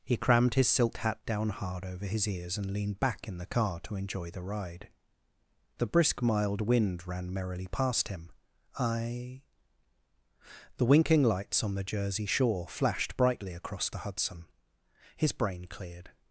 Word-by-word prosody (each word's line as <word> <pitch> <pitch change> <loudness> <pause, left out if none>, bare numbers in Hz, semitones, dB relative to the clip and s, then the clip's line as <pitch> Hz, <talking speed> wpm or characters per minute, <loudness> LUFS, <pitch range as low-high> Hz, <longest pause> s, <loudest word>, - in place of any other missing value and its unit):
He 125 - 0
crammed 120 +1 +4
his 130 -2 +5
silk 120 -2 +4
hat 110 -1 -3
down 110 -1 -1
hard 95 -2 -6
over 95 +1 -7
his 105 +1 +1
ears 90 -2 -3
and 100 -2 -4
leaned 100 0 -3
back 130 -2 -1
in 95 -5 -7
the 90 - -8
car 100 -5 -1
to 105 - -8
enjoy 95 -3 -5
the 90 -1 -9
ride. 95 -3 -7 0.9
The 120 - +1
brisk, 155 +5 +4
mild 105 -3 +1
wind 105 -6 +1
ran 90 0 -5
merrily 95 -1 -5
past 130 +4 +1
him. 85 -4 -10 0.5
I 120 +2 -3 1.3
The - - +2
winking 155 +3 +7
lights 100 -4 +2
on 100 -2 -2
the 100 - -3
Jersey 100 +1 -2
shore 105 -5 +1
flashed - - -1
brightly 125 -7 +2
across 85 - -3
the - - -5
Hudson. 85 -2 -3 0.7
His 155 - +2
brain 90 -6 -3
cleared. 90 -2 -12
100 Hz, 160 wpm, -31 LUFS, 90-120 Hz, 1.3 s, winking